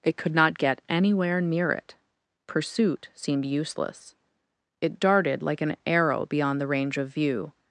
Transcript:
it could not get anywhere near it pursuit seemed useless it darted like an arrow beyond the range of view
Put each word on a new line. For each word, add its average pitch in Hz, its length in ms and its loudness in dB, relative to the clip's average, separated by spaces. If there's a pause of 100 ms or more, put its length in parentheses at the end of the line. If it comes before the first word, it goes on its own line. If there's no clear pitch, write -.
it 160 140 0
could 156 160 -2
not 160 240 4
get 135 320 2
anywhere 180 520 2
near 170 300 0
it - 240 -8 (520)
pursuit - 640 -2
seemed 139 320 -4
useless - 720 -6 (640)
it 160 180 -4
darted 190 440 2
like 156 180 -2
an 151 240 -2
arrow 165 400 2
beyond 143 340 -2
the 139 80 -4
range 139 300 -2
of 135 120 -4
view 135 440 -2 (160)